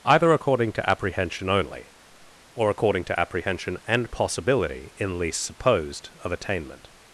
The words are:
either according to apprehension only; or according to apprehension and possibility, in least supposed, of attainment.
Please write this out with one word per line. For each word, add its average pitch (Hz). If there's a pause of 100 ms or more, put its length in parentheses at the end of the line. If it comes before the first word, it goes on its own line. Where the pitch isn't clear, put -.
either 160
according 123
to -
apprehension 95
only; 69 (600)
or 110
according 98
to 85
apprehension 90 (100)
and 117
possibility, 87
in 92
least 82
supposed, 82 (140)
of 87
attainment. 76 (240)